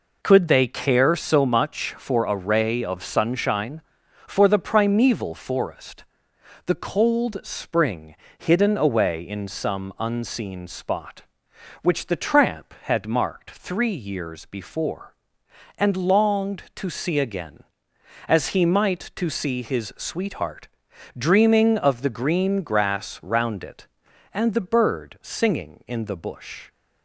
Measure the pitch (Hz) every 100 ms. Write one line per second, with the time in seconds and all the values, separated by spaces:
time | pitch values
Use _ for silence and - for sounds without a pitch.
0 | _ _ - 196 170 135 127 - - 123
1 | 135 170 - 151 135 120 147 - - -
2 | - 123 101 101 92 107 110 120 95 92
3 | - - 110 123 - 104 110 156 _ _
4 | _ _ - - 202 202 - 214 202 202
5 | 262 165 95 80 - 131 95 - - -
6 | - _ _ _ - - - 160 - 196
7 | 233 233 240 - - - - 170 143 85
8 | 78 - - _ - 170 202 202 147 113
9 | 95 82 85 104 101 - 120 98 95 -
10 | 113 120 113 - 101 92 90 - - 90
11 | 80 - _ _ _ _ - - 170 170
12 | - 170 - 294 262 78 - - - 117
13 | 104 123 92 - - - - 185 240 170
14 | 98 95 82 82 - 101 - - 151 80
15 | - _ _ _ _ - - - 202 190
16 | 180 196 214 202 196 196 - - 185 -
17 | - 147 131 95 80 - - _ _ _
18 | _ - - 156 - 190 170 190 208 180
19 | - - 170 - 147 127 120 127 107 -
20 | - 170 196 - 85 76 - _ _ -
21 | - 127 131 196 226 220 226 220 143 120
22 | 135 107 135 175 190 196 151 107 101 101
23 | - - 90 113 117 101 76 - - _
24 | _ _ _ 190 226 196 185 233 190 82
25 | 73 - - - 226 135 78 78 - 120
26 | 104 90 101 73 - - - _ _ _